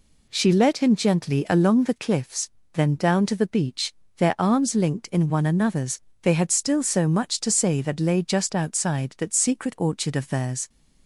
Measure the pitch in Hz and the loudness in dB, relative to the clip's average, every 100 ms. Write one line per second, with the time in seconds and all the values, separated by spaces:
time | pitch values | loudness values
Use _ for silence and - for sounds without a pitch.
0 | _ _ _ - 190 180 254 311 262 208 | _ _ _ 0 4 4 4 2 2 2
1 | 208 180 - 139 - 170 185 226 254 - | 2 0 0 -2 2 2 4 4 2 -4
2 | - 170 127 - - - _ - 151 147 | -2 -2 -2 -10 -10 -14 _ -2 0 2
3 | 170 180 202 196 208 220 135 - - _ | 2 2 0 0 -2 0 -2 -4 -10 _
4 | - - 170 - 180 247 269 220 175 147 | -20 -2 0 2 2 2 2 0 0 -2
5 | - 175 156 156 151 175 220 165 131 - | -2 0 2 2 0 0 0 -2 -6 -8
6 | - _ 180 165 175 - - 294 262 190 | -14 _ 0 0 0 -2 0 -2 0 0
7 | 160 170 247 - 233 - 196 143 147 147 | 2 0 -2 -6 -2 0 0 0 -2 -2
8 | 160 180 180 190 190 190 156 - 180 143 | 0 0 0 -2 -2 -4 -4 -4 -2 -2
9 | 135 - 165 - - 254 262 - 160 156 | -4 -6 -4 -2 -2 -2 -6 -2 -4 -2
10 | 156 143 135 135 127 127 - _ _ _ | -4 -4 -4 -4 -4 -6 -10 _ _ _